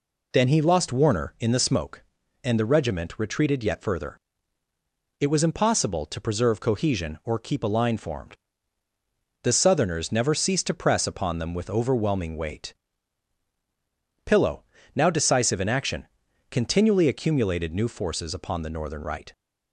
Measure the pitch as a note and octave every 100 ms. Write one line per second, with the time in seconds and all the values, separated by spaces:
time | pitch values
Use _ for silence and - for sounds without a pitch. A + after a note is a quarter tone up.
0 | _ _ _ C3 B2+ D#3 D3+ F3+ - B2
1 | D3+ F#2 C#2+ _ A#2 B2 - A#2 - -
2 | _ _ _ _ B2+ A2+ A2 D3+ B2 F2+
3 | E2+ - A2 - D3+ C#3 G#2 D#2+ - F2
4 | D2+ - _ _ _ _ _ _ _ _
5 | _ _ C#3+ D3+ E3 - G#3+ A3+ A2 E2+
6 | D2+ - - G#2 A#2+ G#2+ - G#2 D#3+ A2
7 | D#2+ D#2 - A2+ - C#3+ A2 A2 A#2+ A2
8 | - C#2+ - - _ _ _ _ _ _
9 | _ _ _ _ B2 A2+ F#3 F3 G2+ E2
10 | E2 A2 C3 D#3 - F#3 - F3 D#3 A2
11 | - - F#2 E2 E2 F2 E2+ G#2 A#2+ B2+
12 | G#2 G2 E2 D#2+ D#2+ D2+ - _ _ _
13 | _ _ _ _ _ _ _ _ _ _
14 | _ _ - G#3+ G2 C#2+ _ _ _ B2
15 | E3 D#3 - C3 A#2 F#2+ G2 C3 - D2
16 | - _ _ _ _ - A2+ G3 A3 G3
17 | D#3 A2+ D#3 D3+ G2+ F2 E2 F2+ A#2 -
18 | F#2 - E2 - - F2 D#2 D#2+ D2+ D2+
19 | D2+ D2+ - _ _ _ _